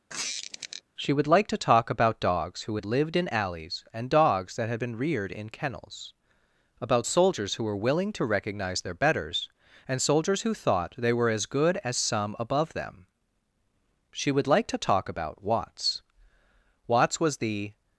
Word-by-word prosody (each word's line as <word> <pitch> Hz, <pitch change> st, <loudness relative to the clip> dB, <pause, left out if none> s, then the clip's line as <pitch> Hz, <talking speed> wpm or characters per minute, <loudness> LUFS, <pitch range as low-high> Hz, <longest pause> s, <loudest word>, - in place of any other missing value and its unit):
She 145 Hz, -, 0 dB
would 145 Hz, +1 st, +1 dB
like 175 Hz, +7 st, +6 dB
to 215 Hz, -, -2 dB
talk 115 Hz, -8 st, +5 dB
about 115 Hz, -1 st, +2 dB
dogs 90 Hz, 0 st, -1 dB
who 110 Hz, -2 st, -5 dB
had 105 Hz, -1 st, -5 dB
lived 145 Hz, -, 0 dB
in 175 Hz, +1 st, +1 dB
alleys 90 Hz, -5 st, -3 dB
and 115 Hz, +3 st, -7 dB
dogs 155 Hz, -13 st, +4 dB
that 115 Hz, -2 st, -2 dB
had 120 Hz, 0 st, -3 dB
been 120 Hz, -2 st, -6 dB
reared 120 Hz, -, -2 dB
in 105 Hz, +3 st, -10 dB
kennels, -, -, -9 dB, 0.7 s
about 120 Hz, -2 st, +2 dB
soldiers 175 Hz, -, +3 dB
who 115 Hz, -, -5 dB
were 105 Hz, -2 st, -3 dB
willing 155 Hz, -, 0 dB
to 160 Hz, -, -2 dB
recognize 100 Hz, -4 st, -2 dB
their -, -, -9 dB
betters -, -, +1 dB, 0.4 s
and 130 Hz, -1 st, -2 dB
soldiers 160 Hz, +6 st, +3 dB
who 225 Hz, -2 st, -1 dB
thought 85 Hz, -, -1 dB
they 120 Hz, -1 st, +2 dB
were 120 Hz, -1 st, +2 dB
as 110 Hz, -2 st, 0 dB
good 160 Hz, -, +2 dB
as 125 Hz, +1 st, -3 dB
some 105 Hz, -5 st, 0 dB
above 140 Hz, +7 st, -1 dB
them. 90 Hz, -2 st, -9 dB, 1.1 s
She 145 Hz, -, -1 dB
would 140 Hz, -1 st, +1 dB
like 210 Hz, +9 st, +5 dB
to 255 Hz, -, -3 dB
talk -, -, +1 dB
about -, -, -8 dB
Watts. -, -, -1 dB, 0.9 s
Watts -, -, +4 dB
was 160 Hz, -4 st, +1 dB
the 105 Hz, -2 st, -4 dB
120 Hz, 170 wpm, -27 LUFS, 105-155 Hz, 1.1 s, like